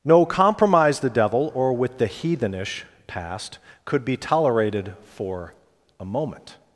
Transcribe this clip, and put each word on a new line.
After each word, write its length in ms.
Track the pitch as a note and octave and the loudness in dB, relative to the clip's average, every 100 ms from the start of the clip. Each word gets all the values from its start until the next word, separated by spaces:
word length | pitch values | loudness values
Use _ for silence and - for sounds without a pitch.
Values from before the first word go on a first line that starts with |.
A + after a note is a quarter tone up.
No 220 | C#3 E3+ | 6 6
compromise 720 | E3 F#3 G3 G#3+ G#3 E3+ D3+ C#3 | 6 4 2 4 4 6 4 2
the 100 | C3+ | 0
devil, 420 | A#2 G#2 A#2+ D3+ | 2 2 2 -2
or 200 | C3 C3 | -2 -2
with 240 | B2 B2+ - | 0 -2 -2
the 100 | G#2+ | -4
heathenish 760 | - E3 D#3+ A2 F#2+ F#2+ - - _ - | -2 -4 -2 -2 -4 -8 -10 -14 _ -14
past, 520 | - E2+ F#2+ - - - - | -12 -10 -10 -12 -18 -20 -20
could 180 | - C#3+ | -4 -4
be 140 | B2 B2+ | -2 -6
tolerated 760 | - D#3+ D3 A2+ G#2+ G#2 G2 F#2+ | -2 0 2 2 0 -4 -8 -14
for 480 | - - G2 F#2 E2+ _ _ _ _ _ | -20 -10 -8 -8 -12 _ _ _ _ _
a 60 | |
moment. 500 | F#2+ A#2+ D3 D2+ - - _ | -8 -6 -6 -10 -20 -20 _